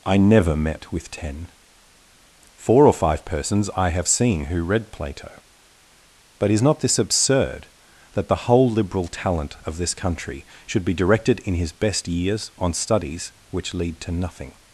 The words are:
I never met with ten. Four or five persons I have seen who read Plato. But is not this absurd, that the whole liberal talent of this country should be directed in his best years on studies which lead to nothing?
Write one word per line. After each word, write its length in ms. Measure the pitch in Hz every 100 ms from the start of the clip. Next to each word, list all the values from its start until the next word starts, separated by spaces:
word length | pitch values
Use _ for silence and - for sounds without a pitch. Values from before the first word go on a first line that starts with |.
I 140 | - 98
never 380 | 98 110 82
met 360 | 76 78 76 -
with 200 | 85 -
ten. 380 | - 76 69 87 _ _ _ _ _ _ _ _ _ -
Four 320 | - - 120 143
or 60 |
five 300 | - 80 78
persons 460 | - 78 - 104 98
I 140 | - 92
have 180 | 85 82
seen 380 | - 123 85
who 180 | 71 87
read 280 | 85 110 104
Plato. 500 | - 73 - - - _ _ _ _ _ _ _ _ _ _
But 100 | 104
is 120 | 107
not 180 | 135 151
this 180 | 127 -
absurd, 720 | 101 - - 135 78 67 - _ _ - -
that 140 | - -
the 200 | 92 -
whole 220 | 123 127
liberal 380 | 110 92 95 85
talent 500 | - 98 85 73 - -
of 100 | 80
this 160 | 87
country 520 | - 95 82 - 67 - - -
should 200 | 110 90
be 80 |
directed 460 | 87 92 104 - 123
in 160 | - 87
his 180 | 82
best 340 | - 107 - -
years 440 | 87 90 107 - -
on 140 | 90
studies 640 | 85 - 110 76 82 - - -
which 240 | 90 -
lead 260 | 90 85 80
to 100 | -
nothing? 440 | 85 90 - 67 - _